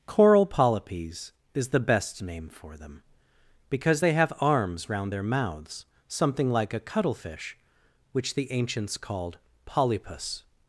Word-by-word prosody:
Coral 210 -2 +8
polypes 100 - -1 0.2
is 130 -3 -2
the 145 - +3
best 115 -4 0
name 85 -4 -10
for 75 +1 -18
them, 75 -1 -19 0.7
because 150 +3 +2
they 175 -1 +4
have 160 0 +3
arms 100 - +1
round 100 -2 -4
their 100 -1 -5
mouths, 105 - -4 0.2
something 145 -3 0
like 115 -3 0
a 115 - -3
cuttlefish, 115 - -4 0.6
which 130 -1 -2
the 135 -3 -3
ancients 120 -4 -2
called 90 -5 -8 0.3
Polypus. - - -2
115 Hz, 135 wpm, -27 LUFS, 90-140 Hz, 0.7 s, Coral